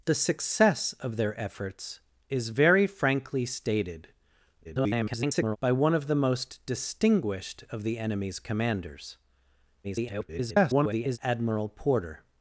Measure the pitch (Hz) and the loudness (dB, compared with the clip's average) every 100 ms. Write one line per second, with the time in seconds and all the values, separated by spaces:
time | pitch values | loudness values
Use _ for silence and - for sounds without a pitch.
0 | - 151 - 156 - - 220 - - - | 0 0 0 -2 -4 4 4 4 -6 -6
1 | 127 113 107 107 104 - 98 - - - | -6 -2 -2 -2 -8 -6 -10 -8 -16 -18
2 | _ _ _ 131 113 110 156 190 196 - | _ _ _ -6 -4 4 6 6 4 2
3 | 135 135 131 135 120 - - 107 90 80 | 0 0 -2 -4 -4 -4 0 0 0 -8
4 | - _ _ _ _ _ 82 78 117 117 | -16 _ _ _ _ _ -8 -2 0 0
5 | 107 117 143 135 113 107 127 127 151 160 | -2 -2 -2 0 -2 0 0 4 4 2
6 | 139 147 135 123 - - - 123 - - | 0 0 2 0 -6 -14 -8 -8 -8 0
7 | 220 208 110 95 - - - 113 107 113 | 2 4 0 -4 -8 -16 -12 -6 -4 -2
8 | 110 101 98 - - 107 117 104 80 71 | -2 -2 -4 -6 -6 -2 0 -2 -6 -14
9 | - - _ _ _ _ _ _ 101 95 | -18 -20 _ _ _ _ _ _ -6 -4
10 | 120 104 - 139 117 202 165 135 147 110 | -4 -6 -6 -4 2 4 4 4 4 2
11 | 123 120 131 117 117 107 107 - 143 123 | -2 -2 -2 0 0 0 -2 -2 0 0
12 | 85 80 _ _ | 0 -14 _ _